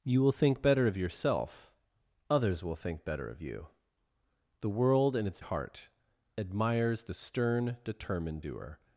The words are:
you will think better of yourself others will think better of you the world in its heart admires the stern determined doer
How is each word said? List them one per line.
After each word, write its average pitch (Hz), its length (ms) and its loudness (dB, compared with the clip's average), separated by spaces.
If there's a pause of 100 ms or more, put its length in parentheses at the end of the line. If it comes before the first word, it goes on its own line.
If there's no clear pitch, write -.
you 131 180 4
will 135 100 6
think 135 300 2
better 135 260 4
of 98 100 0
yourself 90 760 -4 (560)
others 107 340 2
will 82 120 -4
think 82 300 -8
better 67 240 -4
of 64 120 -12
you 71 260 -8 (960)
the 110 80 -2
world 131 460 4
in 107 120 0
its 92 140 -6
heart - 520 -6 (460)
admires 110 680 0
the - 100 -8
stern 120 720 0
determined 82 580 -4
doer 65 400 -10 (160)